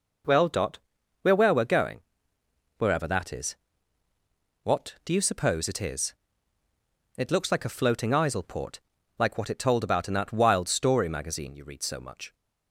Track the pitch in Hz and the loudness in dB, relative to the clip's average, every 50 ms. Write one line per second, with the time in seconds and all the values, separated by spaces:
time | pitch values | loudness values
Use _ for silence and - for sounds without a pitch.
0 | _ _ _ _ _ 147 139 147 175 165 - 95 95 - - - _ _ _ _ | _ _ _ _ _ 2 4 4 4 2 0 -2 -2 -2 -4 -14 _ _ _ _
1 | _ _ _ _ _ 185 196 185 220 214 170 123 113 - 185 151 90 53 53 58 | _ _ _ _ _ 4 6 6 6 4 4 2 2 2 2 2 2 0 -6 -14
2 | _ _ _ _ _ _ _ _ _ _ _ _ _ _ _ _ 113 104 87 82 | _ _ _ _ _ _ _ _ _ _ _ _ _ _ _ _ 0 2 2 0
3 | 85 78 95 92 87 - - 62 71 - - _ _ _ _ _ _ _ _ _ | 0 -2 -2 -2 -2 -6 -12 -8 -8 -10 -10 _ _ _ _ _ _ _ _ _
4 | _ _ _ _ _ _ _ _ _ _ _ _ _ 101 131 - _ - - _ | _ _ _ _ _ _ _ _ _ _ _ _ _ -2 -2 -2 _ -14 -18 _
5 | _ - 165 202 190 - 196 - - 123 87 80 82 - 95 - 98 76 67 65 | _ -2 -2 0 0 -2 -2 0 0 0 0 0 -4 -6 -6 -6 -6 -6 -4 -6
6 | - - _ _ _ _ _ _ _ _ _ _ _ _ _ _ _ _ _ _ | -6 -8 _ _ _ _ _ _ _ _ _ _ _ _ _ _ _ _ _ _
7 | _ _ _ - 131 - 170 190 180 - 185 - - 123 - - 135 120 117 - | _ _ _ -8 -4 -2 -2 -2 0 -2 -4 -2 -4 -8 -4 0 2 2 2 2
8 | - 110 131 151 165 143 117 98 87 - - 80 67 - - - _ _ _ _ | 0 0 0 0 0 0 -2 -4 -8 -6 -8 -8 -8 -8 -12 -18 _ _ _ _
9 | _ _ _ - 117 107 - - 104 - 110 - - 131 123 117 110 98 98 87 | _ _ _ -2 -2 0 0 -4 -4 -4 -6 0 2 2 2 2 2 0 0 0
10 | - - 98 98 101 - - 107 117 117 104 92 90 - - - - 131 131 123 | 0 0 -2 -2 -2 -2 2 4 6 6 6 4 2 -2 -4 0 2 2 2 2
11 | 98 82 80 78 76 80 - - 73 67 69 71 69 71 71 - - - - 65 | 2 0 -4 -6 -6 -8 -8 -8 -10 -10 -14 -16 -16 -16 -12 -10 -8 -8 -8 -10
12 | 62 64 - - - - _ _ _ _ _ _ _ _ | -12 -14 -16 -16 -18 -18 _ _ _ _ _ _ _ _